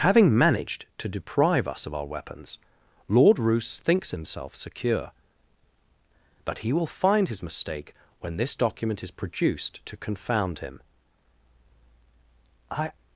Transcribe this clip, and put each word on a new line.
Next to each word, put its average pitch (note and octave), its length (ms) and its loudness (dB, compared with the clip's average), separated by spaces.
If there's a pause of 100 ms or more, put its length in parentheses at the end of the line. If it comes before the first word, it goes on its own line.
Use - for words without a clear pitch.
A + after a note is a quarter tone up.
Having F#3+ 340 6
managed C3+ 500 2 (120)
to - 100 -8
deprive B2 600 0
us - 180 -6
of D2 80 -8
our D2 140 -4
weapons, D2 500 -10 (500)
Lord D3 300 6
Roos A2+ 480 0
thinks F3+ 240 2
himself D2+ 460 -8
secure. G2 560 -4 (1300)
But - 220 -6
he A#2 80 0
will E3 140 0
find G3 420 2
his A2 140 -6
mistake - 500 -6 (260)
when E2 180 -6
this A2 180 -2
document A2 480 -2
is F#2 80 -10
produced - 760 -4
to - 120 -12
confound G2+ 600 -2
him." C2+ 240 -12 (1900)
"I D#3 220 -4 (220)